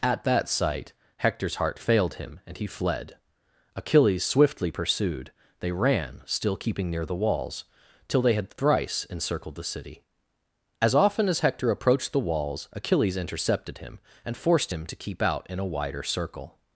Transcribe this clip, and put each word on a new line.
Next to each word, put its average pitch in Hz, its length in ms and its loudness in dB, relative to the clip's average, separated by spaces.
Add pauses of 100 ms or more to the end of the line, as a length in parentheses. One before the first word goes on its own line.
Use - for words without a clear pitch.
At 120 200 0
that 123 260 2
sight 73 440 -2 (240)
Hector's 104 380 0
heart 80 220 0
failed 98 380 2
him 85 320 -10
and - 100 -12
he 104 100 -4
fled. 82 500 -2 (580)
Achilles 113 480 4
swiftly 131 480 4
pursued. 80 600 -2 (280)
They 90 120 -2
ran, 87 540 0
still - 300 -2
keeping 98 340 -2
near 82 160 -2
the 87 100 -4
walls, 87 500 -2 (420)
till 131 140 2
they 120 120 4
had 104 160 -2
thrice 127 600 0
encircled 82 460 -6
the 82 80 -10
city. 71 400 -10 (800)
As 117 140 2
often 202 320 4
as 180 140 0
Hector 131 280 0
approached 127 440 2
the 143 60 2
walls 78 540 -2
Achilles 104 440 0
intercepted 90 600 -4
him 58 200 -14 (240)
and 123 140 -6
forced - 360 2
him 80 160 -4
to - 100 -12
keep - 260 -6
out 85 260 0
in 90 100 -6
a 98 60 -2
wider 73 380 -4
circle. - 560 -6 (180)